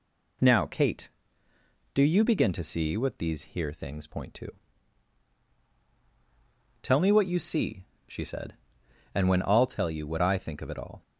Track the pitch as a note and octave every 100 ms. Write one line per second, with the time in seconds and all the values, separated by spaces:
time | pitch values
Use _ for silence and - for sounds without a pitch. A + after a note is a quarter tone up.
0 | _ _ _ _ B2+ A2+ D2+ - C#3 -
1 | - _ _ _ _ _ _ _ _ -
2 | C#3+ F3+ A3 G3+ A#2 F2+ E2 E2+ D#2 F#2
3 | C3 - E2 D#2 - F2+ D2+ D2+ D#2 D2+
4 | - D#2+ C2 - E2+ - _ _ _ _
5 | _ _ _ _ _ _ _ _ _ _
6 | _ _ _ _ _ _ _ _ - C3
7 | F#3+ G#3 F#3+ F3 - E3 G#2 - - _
8 | _ - D#2 - - - _ _ _ _
9 | _ - F#2 F#2 F2 G#2+ B2+ - F2 D#2+
10 | D2+ D#2+ F2+ F#2+ - D2 C#2+ D2+ - -
11 | _